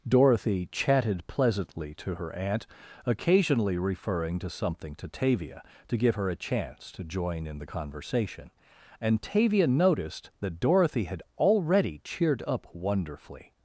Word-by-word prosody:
Dorothy 115 Hz, -8 st, +5 dB
chatted 115 Hz, -10 st, +2 dB
pleasantly 100 Hz, -, -1 dB
to -, -, -6 dB
her -, -, -7 dB
aunt, 100 Hz, +5 st, -3 dB, 0.4 s
occasionally 120 Hz, -, +3 dB
referring 90 Hz, -2 st, -2 dB
to 90 Hz, -, -6 dB
something 80 Hz, -2 st, -5 dB
to -, -, -11 dB
Tavia 130 Hz, -8 st, -1 dB, 0.3 s
to 120 Hz, -, -1 dB
give 115 Hz, -1 st, +3 dB
her 100 Hz, -3 st, -2 dB
a 90 Hz, -, -2 dB
chance -, -, -5 dB
to 95 Hz, -, -10 dB
join 85 Hz, -2 st, -4 dB
in 75 Hz, -1 st, -9 dB
the 75 Hz, 0 st, -10 dB
conversation 75 Hz, -, -5 dB, 0.5 s
and 110 Hz, -1 st, +2 dB
Tavia 210 Hz, -3 st, +3 dB
noticed 145 Hz, -, +2 dB
that 90 Hz, -4 st, -6 dB
Dorothy 165 Hz, -, +4 dB
had 90 Hz, -2 st, -7 dB, 0.2 s
already 195 Hz, -1 st, +3 dB
cheered 160 Hz, -7 st, 0 dB
up -, -, -4 dB
wonderfully. 85 Hz, -4 st, -5 dB
100 Hz, 140 wpm, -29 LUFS, 85-135 Hz, 0.5 s, Dorothy